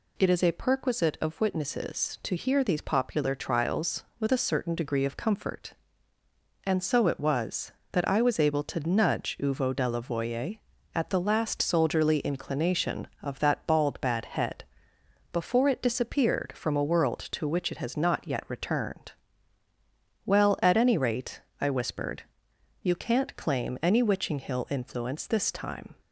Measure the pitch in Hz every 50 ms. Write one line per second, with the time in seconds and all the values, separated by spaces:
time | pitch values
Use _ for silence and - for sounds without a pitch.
0 | _ _ _ _ 190 180 180 170 - 170 170 - - 254 262 269 - 262 233 -
1 | 170 156 - - - 156 - - 214 - - 160 147 - - - - - - -
2 | - - - - - - 185 165 - 254 269 285 262 - 160 151 - - 160 135
3 | 127 - - 156 131 135 135 135 - - 127 120 120 - 78 147 170 - - -
4 | - _ _ _ 220 214 262 247 - - 165 143 - 170 170 160 156 - 143 139
5 | 135 139 - - - 220 202 - - - - - - - - _ _ _ _ _
6 | _ _ _ _ _ _ _ _ _ _ _ _ _ 196 185 185 - - - 240
7 | 220 170 104 - 139 151 143 123 113 - - - - - _ _ _ _ - 185
8 | - - 190 214 240 247 220 - 151 151 143 143 147 - - 160 143 160 180 214
9 | 214 151 117 92 - - - - 147 139 135 135 135 131 131 139 127 123 117 120
10 | 120 - 120 113 113 120 117 117 123 165 220 - _ _ _ _ _ _ _ 165
11 | 165 - - 180 180 208 214 220 226 - - - - - - 165 160 156 - 160
12 | 156 151 156 151 - 143 143 135 - - 139 139 160 180 180 - - - - -
13 | 147 - - _ - 143 139 - - 147 - - - - 160 160 151 143 139 -
14 | - 127 120 113 - - - - 127 - - - - _ _ - _ _ _ _
15 | _ _ _ _ _ _ - 170 165 - - 247 269 285 269 - - 247 - -
16 | 240 - - 285 262 185 127 - - - - - - 160 147 143 143 147 170 170
17 | 151 120 117 - - - - - 160 143 156 180 - - - - 151 120 - 147
18 | 156 175 165 - - - 131 - - - 123 - - - 160 143 113 - - -
19 | - - - _ _ _ _ _ _ _ _ _ _ _ _ _ _ _ _ _
20 | _ _ _ _ _ - 190 208 208 208 202 - - 185 185 214 247 247 226 151
21 | 135 117 110 123 - - - - _ _ _ _ 147 143 135 131 120 - - -
22 | - - - - - _ _ _ _ _ _ _ _ _ _ _ _ 180 175 -
23 | - - 233 254 262 - - - - - 139 127 120 123 127 - - 175 202 240
24 | 247 208 196 - - - 151 139 - - 131 127 - - 147 131 123 - - 123
25 | 117 120 139 - - - 233 208 - - - - - - 73 - - - - _
26 | _ _